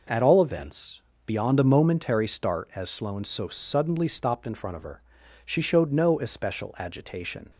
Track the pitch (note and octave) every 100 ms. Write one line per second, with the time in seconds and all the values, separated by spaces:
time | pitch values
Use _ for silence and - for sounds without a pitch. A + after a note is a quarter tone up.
0 | - A#2 B2+ F#3+ D#3 E2+ D2 - - -
1 | _ _ - G#2+ A#2 C#3 C3+ C#3 D#3+ E3
2 | - A2+ A2+ - G2+ E2 - - F#2 -
3 | G#2+ G2+ G2+ - F#2 - - C#3+ D#3 E3+
4 | E3 - B2+ A#2+ - G#2+ G2 E2 D#2+ C#2+
5 | _ _ - - - - D#3 E3+ D#3+ C#3+
6 | E3+ D#3+ A#2+ - G2+ - - - F2+ -
7 | - F#2 E2+ - -